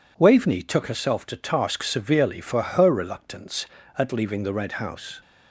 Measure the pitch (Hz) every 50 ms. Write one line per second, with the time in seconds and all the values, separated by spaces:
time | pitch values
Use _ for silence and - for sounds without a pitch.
0 | _ _ _ _ 165 202 262 240 - 185 185 180 - - - 156 - - 113 -
1 | - 139 117 104 - - - - - - 170 143 107 - - - - - - 127
2 | 101 - 156 151 139 98 85 85 - - - 117 107 - - - 185 185 139 98
3 | 85 90 98 - _ - - - - - - - - - - - - - _ -
4 | 135 131 131 110 110 98 104 101 101 98 98 107 101 95 - - 113 85 73 -
5 | - - - - _ _ _ _ _ _